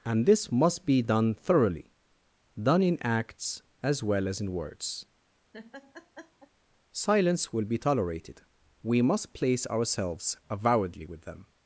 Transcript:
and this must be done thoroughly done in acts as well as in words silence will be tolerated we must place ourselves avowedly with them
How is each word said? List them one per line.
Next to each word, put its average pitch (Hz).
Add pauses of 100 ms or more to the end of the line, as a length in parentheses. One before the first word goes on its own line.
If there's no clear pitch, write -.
and 113
this 208
must 151
be 131
done 113
thoroughly 110 (680)
done 151
in 175
acts - (200)
as 139
well 98
as 92
in 98
words 78 (1900)
silence 180
will 113
be 113
tolerated 87 (420)
we 120
must 160
place 127
ourselves 107 (120)
avowedly 101
with 80
them 85 (180)